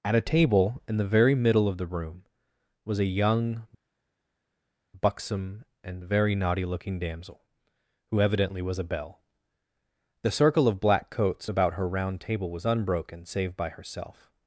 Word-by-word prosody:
At 105 +3 +1
a 115 - +5
table 120 - +3
in 110 - -2
the 105 - +1
very 110 +7 +6
middle 115 -4 +4
of 95 -2 -2
the 90 - -4
room 85 0 -8 0.6
was 105 -1 -3
a 100 - +3
young, 110 +4 0 1.3
buxom, 100 +4 -3 0.2
and 90 -1 -10
very 105 +3 +2
naughty 90 -1 -1
looking 90 +1 -5
damsel, 85 0 -9 0.6
who 105 -2 +1
evidently 100 -3 +1
was 95 +1 -4
a 95 - -3
belle: 85 - -7 1.0
the - - 0
circle 150 -1 +5
of 105 -5 +2
black 105 -2 +3
coats - - -2
about 90 -2 +1
her 95 -1 -3
round 95 0 -4
table 100 -6 -4
was 85 +5 -9
unbroken 90 -7 -2
save 95 0 -4
by 85 -3 -4
herself. - - -13
95 Hz, 160 wpm, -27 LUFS, 90-110 Hz, 1.3 s, very